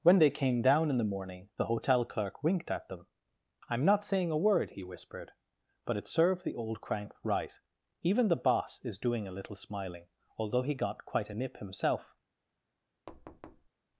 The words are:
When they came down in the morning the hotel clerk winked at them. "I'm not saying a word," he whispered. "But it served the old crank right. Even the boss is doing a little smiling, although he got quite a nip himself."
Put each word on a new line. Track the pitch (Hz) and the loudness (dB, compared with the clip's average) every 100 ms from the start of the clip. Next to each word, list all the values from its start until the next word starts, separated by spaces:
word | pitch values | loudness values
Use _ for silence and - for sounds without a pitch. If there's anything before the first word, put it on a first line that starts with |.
When | 165 190 | 8 8
they | 151 | 6
came | - 135 120 | 4 0 4
down | 123 151 160 | 4 4 2
in | 127 | 2
the | |
morning | 107 98 95 92 95 - | 0 -2 -6 -10 -12 -4
the | 98 | 0
hotel | 113 - 127 | 0 2 2
clerk | 120 - 98 - | 0 -2 -4 -2
winked | 151 185 - | -2 -2 -2
at | 92 - | -6 -6
them. | 90 87 _ _ _ _ _ - | -12 -12 _ _ _ _ _ -4
"I'm | 123 | 0
not | 156 202 | 2 2
saying | - 196 175 | 0 -2 0
a | 156 | 0
word," | 202 185 98 | 2 2 0
he | 101 | -6
whispered. | 92 87 - 92 87 _ _ _ _ _ | -10 -10 -10 -10 -12 _ _ _ _ _
"But | - | -4
it | 107 - | -2 0
served | - 175 185 | 4 4 2
the | 156 | -4
old | - 113 110 | -4 -6 -6
crank | - 107 104 - | -4 -4 -4 -8
right. | 110 98 80 - _ _ _ _ | 0 0 -2 -12 _ _ _ _
Even | 170 208 220 | 0 2 2
the | 143 | 2
boss | 131 117 - - | 2 2 0 -8
is | 123 98 | -8 -2
doing | 120 117 101 | -2 -2 -4
a | 92 | -8
little | - | -8
smiling, | 104 - 104 95 87 - _ _ - | -10 -6 -6 -6 -8 -16 _ _ -6
although | 107 123 | 0 0
he | 123 | 0
got | 139 104 - | -2 -2 -4
quite | - 117 107 | -4 -4 -2
a | |
nip | 107 127 - | -4 -6 -6
himself." | 98 - 151 120 - _ _ _ _ _ _ _ _ _ - - - - - _ _ _ _ | -10 -2 -2 -2 -6 _ _ _ _ _ _ _ _ _ -20 -18 -20 -20 -20 _ _ _ _